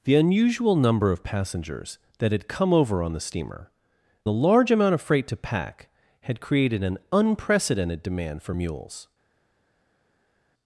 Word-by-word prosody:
The 135 - +4
unusual 215 - +4
number 115 - +3
of 90 +1 -4
passengers 95 -7 -7 0.2
that 110 - 0
had 105 -3 -3
come 190 -2 0
over 120 - +3
on 85 -1 -4
the 80 - -7
steamer, - - -9 0.5
the 105 - 0
large 215 - +5
amount 205 -5 +4
of 155 - -4
freight 140 -5 +1
to - - -6
pack, - - -7 0.3
had 125 -3 -7
created 130 -8 0
an 95 0 -3
unprecedented 195 - +1
demand 85 -5 -6
for 95 - -8
mules. 85 -3 -8
115 Hz, 145 wpm, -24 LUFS, -, 0.5 s, large